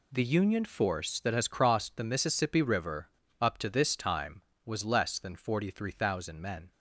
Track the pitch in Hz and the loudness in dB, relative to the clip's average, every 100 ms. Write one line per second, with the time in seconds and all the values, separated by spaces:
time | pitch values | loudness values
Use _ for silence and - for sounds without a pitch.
0 | _ 127 123 165 202 226 220 - 98 78 | _ -2 2 4 4 2 -2 0 2 2
1 | - - 120 117 - - 127 110 - - | -4 -4 -2 0 -2 2 4 4 0 -8
2 | 113 127 160 - 151 160 135 98 82 76 | -4 -2 -2 0 2 2 4 2 0 -8
3 | - _ _ _ 117 - 107 117 151 - | -10 _ _ _ 0 0 -2 2 0 0
4 | 98 80 71 95 _ _ - 107 104 117 | -2 -2 -4 -12 _ _ -8 -6 0 2
5 | 90 - 95 85 - 107 101 - 101 - | 2 -4 -10 -10 -4 -4 -4 -6 -10 -2
6 | 104 92 92 80 95 85 85 _ | -2 -2 -8 -10 -8 -10 -12 _